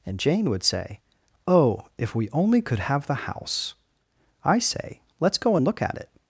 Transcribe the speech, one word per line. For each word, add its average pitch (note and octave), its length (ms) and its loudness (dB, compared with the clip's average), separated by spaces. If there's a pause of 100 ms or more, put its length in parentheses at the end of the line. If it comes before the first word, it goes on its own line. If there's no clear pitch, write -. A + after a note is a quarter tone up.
And F#2+ 140 -6
Jane F3+ 300 0
would F#2+ 140 -2
say:" - 360 -4 (480)
Oh, D3+ 380 4 (120)
if - 180 -6
we A2+ 160 0
only A3 300 4
could B2+ 180 -2
have C#3 260 -2
the - 220 -4
House! - 480 -8 (680)
I F3 140 4
say, - 420 -4 (180)
let's F#3 200 2
go G#3+ 180 2
and D3 100 4
look - 180 0
at - 140 -4
it." - 140 -14 (200)